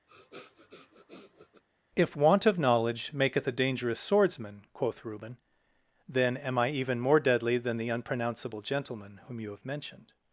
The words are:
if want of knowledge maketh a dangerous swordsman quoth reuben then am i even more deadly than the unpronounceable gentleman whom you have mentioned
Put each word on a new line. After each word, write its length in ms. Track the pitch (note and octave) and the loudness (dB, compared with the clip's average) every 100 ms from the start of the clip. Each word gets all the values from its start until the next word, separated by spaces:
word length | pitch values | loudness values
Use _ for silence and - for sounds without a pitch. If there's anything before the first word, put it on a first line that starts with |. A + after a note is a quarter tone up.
| _ - _ - - _ _ - - _ _ - - _ - _ _ _ _ - | _ -20 _ -20 -20 _ _ -20 -20 _ _ -20 -20 _ -20 _ _ _ _ 0
if 200 | E3+ C#3+ | 0 4
want 320 | D3 G3 A3 | 4 6 4
of 100 | F3+ | 2
knowledge 560 | C3+ A#2+ A#2 A#2 - | 4 4 2 -2 -8
maketh 320 | C#3+ C3+ C#3 C3+ | 0 0 2 -2
a 60 | |
dangerous 480 | B2 C3 B2+ B2 A2+ | 0 0 0 -2 -2
swordsman 680 | - G3+ G3 - G#2 G#2 _ | 0 2 2 0 -12 -16 _
quoth 320 | - A#2+ - A#2 | -4 -4 -4 -12
reuben 320 | G#2+ A2 - _ _ _ _ _ _ - | -12 -14 -16 _ _ _ _ _ _ -4
then 280 | C3 B2 B2+ | 0 2 0
am 200 | C#3 B2+ | -2 2
i 120 | B2 | 2
even 300 | D3 B2+ A#2+ | 0 -2 -2
more 200 | B2+ D#3 | 4 4
deadly 400 | C3 A#2+ A#2 A#2+ | 4 2 2 0
than 180 | A#2+ A2+ | 0 -2
the 120 | A#2 | -2
unpronounceable 720 | A#2 A#2 B2+ A#2 A2+ A#2+ G#2+ | -4 -4 -2 -2 -4 -6 -8
gentleman 600 | G#2 C#3+ C#3 A#2 G2+ G2+ - | -4 -4 -4 -12 -12 -18 -12
whom 120 | A#2+ | -10
you 120 | G#2+ | -8
have 120 | G2+ | -10
mentioned 480 | B2+ D3 - - - _ _ | -10 -10 -10 -16 -20 _ _